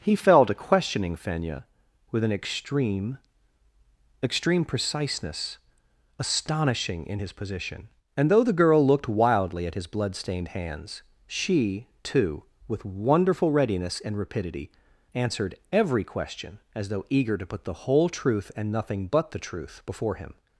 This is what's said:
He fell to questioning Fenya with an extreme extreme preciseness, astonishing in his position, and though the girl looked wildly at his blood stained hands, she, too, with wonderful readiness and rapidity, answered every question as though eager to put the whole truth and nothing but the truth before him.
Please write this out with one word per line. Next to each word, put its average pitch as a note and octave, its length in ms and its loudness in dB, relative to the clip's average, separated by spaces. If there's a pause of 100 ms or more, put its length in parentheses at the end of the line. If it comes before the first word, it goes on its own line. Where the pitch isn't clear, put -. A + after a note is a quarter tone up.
He G#3 140 4
fell D#3+ 320 8
to G#2 80 0
questioning G2 600 0
Fenya E2 500 -4 (440)
with A2+ 140 0
an A2 80 0
extreme A2 880 -2 (1040)
extreme E3 420 2
preciseness, - 920 -4 (580)
astonishing C3+ 880 -2
in G2+ 140 -4
his G2 160 -6
position, F#2+ 560 -10 (280)
and D3 140 4
though A3 140 6
the F3 160 0
girl D#3 260 6
looked C#3+ 220 2
wildly G2+ 580 2
at E2+ 80 -6
his F#2 140 -6
blood G#2 240 -2
stained F2+ 340 -6
hands, D#2+ 540 -8 (240)
she, A2+ 600 0 (160)
too, F2+ 400 0 (240)
with G#2+ 160 -6
wonderful D3+ 680 2
readiness G#2+ 500 0
and G#2+ 160 -6
rapidity, F2+ 540 -6 (440)
answered A#2 440 -4 (140)
every D#3+ 320 2
question - 560 -8 (140)
as G2+ 160 -6
though G2 200 -4
eager A#2 280 0
to F#2 80 -8
put - 180 -10
the - 200 -8
whole D#3 260 2
truth A2 460 -2
and G#2+ 160 -4
nothing G#2 360 -4
but D#3 240 0
the - 80 -8
truth - 460 -12
before G#2+ 300 -6
him. C#2+ 180 -14 (260)